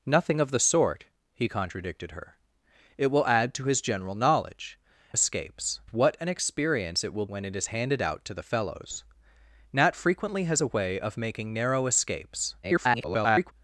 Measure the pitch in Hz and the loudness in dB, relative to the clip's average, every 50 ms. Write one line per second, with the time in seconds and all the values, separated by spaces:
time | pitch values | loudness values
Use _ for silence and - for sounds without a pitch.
0 | _ 135 143 170 - - 156 156 147 131 131 120 - - - 170 135 90 73 - | _ 2 2 2 2 2 0 0 0 0 2 2 2 4 4 4 2 2 0 -6
1 | - _ _ _ _ _ _ _ 120 107 - 107 95 92 - 95 87 90 85 - | -12 _ _ _ _ _ _ _ -4 -2 -2 -4 -4 -4 -6 -8 -8 -8 -8 -8
2 | 87 82 - 80 - - _ _ _ _ _ _ _ _ _ _ _ _ _ - | -12 -12 -10 -14 -14 -16 _ _ _ _ _ _ _ _ _ _ _ _ _ 0
3 | 139 135 135 147 - 127 120 113 117 123 - - 131 135 135 127 - 123 110 95 | 0 2 4 4 4 6 4 4 4 2 -2 -4 0 0 0 0 0 -2 -2 -2
4 | 92 95 98 107 120 143 160 127 90 - - _ - - - _ _ _ _ _ | -4 -6 -4 2 4 4 4 4 0 -4 -12 _ -16 -18 -18 _ _ _ _ _
5 | _ _ - 127 - - - 95 - - - - - - - - - - - 113 | _ _ 0 0 0 0 0 -4 -6 -8 -12 -8 -8 -8 -8 -8 -12 -8 0 2
6 | 127 156 - - 165 175 180 - - - - - 143 160 156 117 92 82 85 - | 2 2 2 0 -6 -6 -4 -4 -6 -4 -2 -2 0 0 0 0 -2 -2 -4 -4
7 | - 98 76 104 104 98 101 101 98 98 95 98 - - 113 113 120 135 139 123 | -4 -4 -4 -4 -4 -4 -6 -8 -6 -6 -4 -6 -6 -4 -4 -4 -2 -2 0 0
8 | 98 80 76 - _ - 101 87 - - - 113 107 85 - - - - - - | 0 -2 -2 -4 _ -12 -10 -10 -6 -4 -2 -2 -2 -4 -6 -10 -12 -14 -14 -14
9 | - - _ _ _ _ _ _ _ _ _ - _ _ - 135 147 175 - - | -14 -20 _ _ _ _ _ _ _ _ _ -20 _ _ 2 4 4 4 2 2
10 | - 175 185 - - 202 208 196 180 165 160 147 156 120 - 110 95 92 92 95 | 0 0 0 0 -2 -4 -2 -2 0 0 0 0 0 0 0 0 0 0 -2 -2
11 | - 107 - 117 113 113 107 - 110 110 110 110 120 127 131 135 131 127 123 - | -4 -4 -4 -4 -6 -4 -6 -6 -8 -6 -4 -2 0 0 0 0 0 2 2 0
12 | - - 95 78 - - - - - - - - - 101 175 175 - 123 120 117 | 0 0 -4 -6 -8 -12 -8 -8 -8 -8 -8 -10 -2 0 0 4 4 4 4 4
13 | - - - 113 107 113 110 - - - _ _ | 0 0 0 2 4 6 6 6 4 0 _ _